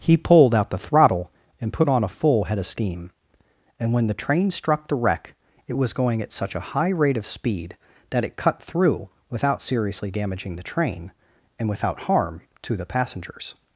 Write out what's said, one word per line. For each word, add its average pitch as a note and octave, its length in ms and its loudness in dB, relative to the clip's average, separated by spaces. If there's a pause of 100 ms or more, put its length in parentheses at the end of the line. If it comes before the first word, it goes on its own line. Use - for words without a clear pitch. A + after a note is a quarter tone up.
He E3 140 6
pulled D3+ 380 6
out G#2+ 160 2
the F#2 80 -4
throttle B2 500 4 (320)
and A2+ 100 -4
put D#3 160 2
on B2+ 160 2
a F#2 140 -6
full B2 280 2
head G#2+ 120 -2
of F#2+ 80 -4
steam, F2 460 -6 (680)
and A#2 140 0
when A#2+ 140 2
the G#2+ 80 -2
train F3+ 340 0
struck - 380 -2
the D3+ 80 0
wreck A2+ 400 0 (320)
it B2+ 80 -6
was C3 180 0
going A#2+ 300 0
at - 80 -10
such - 240 -6
a E2+ 120 -6
high D#3+ 220 0
rate D3 280 2
of G#2 100 -6
speed F2+ 500 -4 (320)
that A#2+ 160 0
it - 100 -8
cut - 280 -2
through D#3+ 460 0 (200)
without C3+ 320 -2
seriously G#2+ 480 -2
damaging F#2+ 460 -6
the E2 160 -12
train F#2+ 400 -4 (480)
and A2 100 -2
without G2 400 -4
harm F2 320 0 (220)
to A#2 120 -4
the F2+ 120 -8
passengers. - 680 -8 (220)